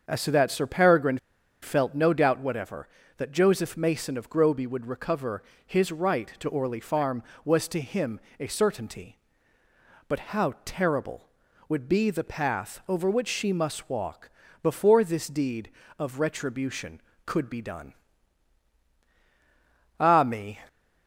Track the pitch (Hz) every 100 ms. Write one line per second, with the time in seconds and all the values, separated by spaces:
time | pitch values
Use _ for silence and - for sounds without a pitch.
0 | - 156 - 143 127 - 143 - 180 165
1 | 139 131 _ _ _ _ - 147 127 143
2 | 160 156 143 127 135 117 95 - - _
3 | _ _ 135 147 190 185 170 - 165 156
4 | - 127 - 160 156 135 127 127 117 127
5 | - 160 131 104 _ _ _ 185 190 160
6 | 185 147 107 - 147 147 131 117 - 151
7 | 139 123 - - - 165 - 175 131 202
8 | 135 107 _ - 143 - 208 - 107 -
9 | 87 _ _ _ _ _ _ _ _ -
10 | _ 143 - 214 170 - - - 180 139
11 | - 123 _ _ _ _ _ 156 127 196
12 | 220 165 - - 143 104 104 - - 185
13 | 185 226 226 - 208 180 156 - - 123
14 | 87 - - _ - _ 160 - 202 226
15 | 185 165 - 147 135 117 107 - - -
16 | 147 131 156 - 139 120 135 - 90 80
17 | _ _ - 170 127 117 107 85 71 _
18 | _ _ _ _ _ _ _ _ _ _
19 | _ _ _ _ _ _ _ _ _ _
20 | 160 165 131 113 101 104 - _ _ _